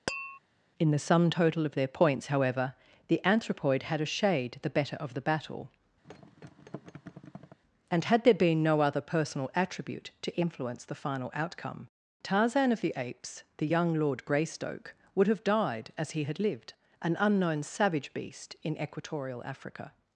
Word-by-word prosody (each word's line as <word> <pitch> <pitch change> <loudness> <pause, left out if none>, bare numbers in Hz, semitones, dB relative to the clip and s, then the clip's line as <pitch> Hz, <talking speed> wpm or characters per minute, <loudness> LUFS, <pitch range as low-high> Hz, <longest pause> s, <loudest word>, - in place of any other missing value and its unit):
In 160 -3 +4
the 150 - +3
sum 170 +2 +5
total 165 -2 +2
of 145 - -4
their 135 -2 +1
points, 140 -2 +2
however, 130 -2 +1 0.3
the 165 +1 +1
anthropoid 185 -9 +2
had 155 -1 -2
a - - +1
shade 145 - 0
the 155 - -3
better 150 -5 -1
of 130 - -8
the 140 - -6
battle, 155 +1 -3 2.2
and 165 -2 +2
had 235 0 +4
there 240 -3 +9
been 165 -4 +4
no 155 -1 +4
other 145 -1 +2
personal 150 -5 -2
attribute 180 +1 -3
to - - -6
influence 150 -8 -3
the 145 - -9
final 135 -5 -5
outcome, - - -6 0.4
Tarzan 235 +7 +3
of 225 - 0
the 170 - -1
Apes, 125 -2 -8
the 155 - -1
young 170 +1 +2
Lord 145 -6 0
Greystoke, 150 +2 -3 0.2
would 195 +2 +5
have 225 -4 +1
died 200 - 0
as 160 -3 -4
he 155 -3 -3
had 155 +4 -6
lived, 200 - -3 0.3
an 170 -1 0
unknown 185 -7 +3
savage 150 -5 0
beast - - -10
in 155 -2 -4
equatorial 150 -4 -7
Africa. 135 0 -12
155 Hz, 160 wpm, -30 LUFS, 140-175 Hz, 2.2 s, there